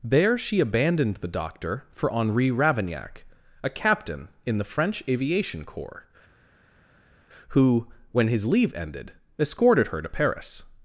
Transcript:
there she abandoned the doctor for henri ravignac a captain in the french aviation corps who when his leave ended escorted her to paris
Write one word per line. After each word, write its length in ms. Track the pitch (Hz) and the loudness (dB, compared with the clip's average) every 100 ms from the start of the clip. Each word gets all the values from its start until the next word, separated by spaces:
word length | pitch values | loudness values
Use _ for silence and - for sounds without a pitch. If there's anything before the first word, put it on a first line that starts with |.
there 320 | 117 135 202 | 4 4 4
she 240 | 240 - 202 | 0 0 0
abandoned 580 | 127 113 151 170 117 95 | 2 2 2 2 0 -2
the 100 | 90 | -6
doctor 580 | 87 80 - 85 117 - | -4 -6 -6 -6 -6 -8
for 200 | - 147 | -4 -2
henri 380 | 117 110 110 131 | 0 0 2 2
ravignac 720 | 123 151 123 92 76 - - - - _ - | 2 0 0 -4 -6 -12 -18 -20 -20 _ -4
a 80 | 135 | -4
captain 600 | - 214 208 - 73 69 _ - | -2 0 0 -2 -10 -12 _ -4
in 100 | 107 | -4
the 60 | |
french 400 | 104 - 175 214 - | -2 -2 -2 -2 -4
aviation 560 | 123 135 180 - 80 | -2 0 -2 -4 -8
corps 440 | - - - - _ _ _ _ _ _ _ _ _ _ _ _ _ - - | -10 -12 -12 -14 _ _ _ _ _ _ _ _ _ _ _ _ _ -20 0
who 420 | 139 131 120 113 - - | 4 6 4 0 -20 -2
when 160 | 120 113 | 0 2
his 200 | 117 107 | 2 2
leave 260 | 220 233 | 2 2
ended 380 | - 80 71 - - _ - | -2 -10 -10 -14 -20 _ -4
escorted 480 | 151 - 240 185 110 | -4 2 4 4 2
her 140 | 78 | -2
to 80 | - | -6
paris 540 | - 147 - - - - - | -2 -2 -2 -10 -16 -18 -20